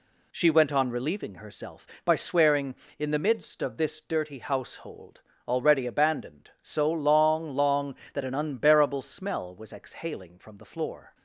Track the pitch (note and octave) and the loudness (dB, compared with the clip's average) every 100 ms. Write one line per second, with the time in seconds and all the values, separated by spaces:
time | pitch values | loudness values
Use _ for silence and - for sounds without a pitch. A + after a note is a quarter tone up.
0 | _ _ _ - E3+ D#3 D3+ C#3 C3 A#2+ | _ _ _ 0 4 4 4 2 0 -2
1 | C3+ G3+ B2 F#2 G#2 - G#2 E2 - - | -4 -4 -8 -10 -8 -8 -8 -14 -20 -6
2 | - D#3+ - F3 D#3 D3 C#3 B2+ - _ | 0 4 4 6 4 4 -2 -10 -20 _
3 | D3 D3 F3+ G#3+ - - C#3 A#2 D#3 - | -2 0 0 0 -2 -4 -6 0 -2 -2
4 | _ D#3+ D3+ C#3 - C3+ B2+ - G#2+ F2 | _ -2 -2 -8 -2 -2 -2 -10 -12 -14
5 | F2+ - _ _ - B2+ C3+ C#3+ B2 A2 | -16 -20 _ _ -2 2 4 2 2 2
6 | D#3 D3 G2+ D2 - _ - - D3+ E3 | 2 0 -8 -18 -20 _ -6 0 0 2
7 | D3 D3+ D#3 D#3+ D#3+ C3+ C#3+ C#3+ C#3+ C3 | 4 4 4 2 -2 0 2 2 -2 -10
8 | - - C3+ C3+ D#3 B2+ D3+ D#3 C#3+ C#3 | -8 -6 -4 -4 -4 0 4 6 4 0
9 | - - F#3+ D3 F2+ F#2 G#2+ G2+ - - | -4 -4 -4 -4 -6 -10 -10 -10 -12 -8
10 | E3 B2 F2+ F2+ - G#2 G#2+ D#3+ D3+ D#2 | -8 -8 -12 -16 -18 -16 -14 -6 -6 -6
11 | C2+ _ | -16 _